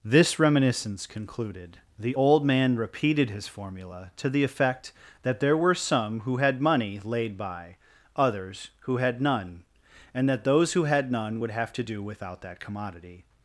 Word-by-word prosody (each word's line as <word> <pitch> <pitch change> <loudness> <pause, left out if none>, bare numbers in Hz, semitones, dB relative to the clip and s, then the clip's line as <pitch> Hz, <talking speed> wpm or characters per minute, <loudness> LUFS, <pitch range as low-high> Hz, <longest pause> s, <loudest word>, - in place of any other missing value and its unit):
This 150 +11 +5
reminiscence 130 - +3
concluded, 100 -5 -10 0.2
the 120 +4 -3
old 140 +3 +5
man 130 -2 +3
repeated 140 +3 0
his 100 -1 -9
formula 95 -2 -14
to 140 - -2
the 140 +1 +2
effect 130 -1 -1 0.3
that 130 0 -2
there 145 +2 +4
were 180 +2 +4
some 115 - -1
who 125 +2 -3
had 135 0 +2
money 115 -10 +1
laid 115 -2 -4
by, 85 0 -10 0.4
others 100 -8 -1
who 130 0 -2
had 125 0 -1
none, 105 -12 -1 0.5
and 130 +1 +1
that 135 0 -1
those 155 +5 +4
who 175 -3 +2
had 140 -3 +1
none 110 -1 -3
would 115 -1 -4
have 115 +1 -4
to 125 - -4
do 110 -3 -8
without 100 -3 -11
that 90 -1 -14
commodity. 90 -4 -12
120 Hz, 170 wpm, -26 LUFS, 100-135 Hz, 0.5 s, This